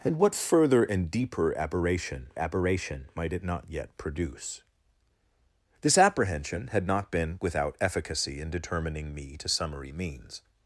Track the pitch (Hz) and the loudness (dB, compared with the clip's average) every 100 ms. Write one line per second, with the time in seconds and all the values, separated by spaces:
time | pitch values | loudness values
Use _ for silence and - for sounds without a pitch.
0 | 202 160 202 - - 165 151 127 117 95 | 0 4 4 4 4 6 8 8 6 2
1 | 82 113 127 - 82 69 80 90 85 90 | 0 0 -2 0 0 0 -2 0 2 0
2 | - 67 65 - 80 92 90 92 - 73 | -2 -8 -10 -6 -2 0 2 0 -2 -10
3 | 65 - 82 87 90 87 87 78 - - | -10 -6 -4 -4 -4 -6 -6 -10 -10 -10
4 | 80 76 80 65 - - _ _ _ _ | -8 -4 -4 -6 -14 -14 _ _ _ _
5 | _ _ _ _ _ _ _ _ 151 185 | _ _ _ _ _ _ _ _ 2 6
6 | 202 196 101 76 73 87 127 104 90 98 | 6 4 0 -2 -4 -6 -2 -2 0 -2
7 | 98 85 80 90 90 - 73 - 95 85 | 0 -2 -2 -2 -2 0 -2 0 -2 -2
8 | - 78 - 69 80 87 - 85 80 78 | -4 -6 -6 -6 -6 -6 -4 -4 -4 -6
9 | 76 73 69 76 - - 82 71 67 76 | -8 -10 -12 -10 -4 -4 -4 -8 -10 -8
10 | 90 65 55 - _ _ | -8 -8 -16 -20 _ _